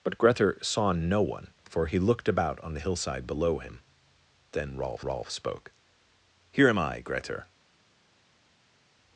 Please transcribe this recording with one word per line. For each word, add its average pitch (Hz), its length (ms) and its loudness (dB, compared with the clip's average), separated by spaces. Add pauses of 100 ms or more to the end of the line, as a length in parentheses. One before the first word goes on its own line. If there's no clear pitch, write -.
But - 140 -4
Grettir 113 440 4
saw 104 320 0
no 85 280 2
one, 60 320 -4 (100)
for 82 220 -2
he 85 140 0
looked 117 280 2
about 90 340 0
on 82 120 -8
the 76 60 -6
hillside 76 500 -4
below 78 320 0
him. - 220 -14 (720)
Then 69 260 -6
Rolf 65 260 -6
Rolf 65 260 -6
spoke: - 400 -8 (800)
"Here 139 180 6
am 107 100 4
I, 62 220 -2
Grettir." 64 460 -6 (1700)